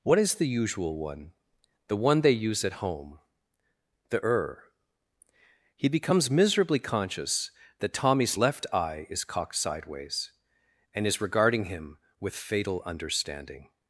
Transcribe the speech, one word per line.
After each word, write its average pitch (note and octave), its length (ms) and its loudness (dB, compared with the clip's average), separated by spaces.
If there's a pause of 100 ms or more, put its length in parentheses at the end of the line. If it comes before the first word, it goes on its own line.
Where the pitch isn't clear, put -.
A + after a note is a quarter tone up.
What D3+ 140 6
is G#3 180 2
the D#3+ 120 2
usual G#2 500 0
one, D2+ 360 -8 (540)
the G#2+ 80 0
one C#3 260 4
they D3 100 6
use A2 340 0
at F#2+ 80 -2
home D2 460 -6 (880)
the - 140 -2
er? G#2+ 420 -2 (1080)
He C3+ 140 0
becomes D#3+ 400 2
miserably E3+ 480 4
conscious - 720 -2 (300)
that - 140 -2
Tommy's C3 440 2
left A#2+ 380 2
eye D#2+ 360 -2
is - 140 -6
cocked - 320 -6
sideways, D2+ 760 -6 (600)
and G#2 140 0
is G2 140 0
regarding A2 440 4
him D#2 320 -10 (220)
with G2 160 -6
fatal G2+ 500 -4
understanding. D2 840 -8 (200)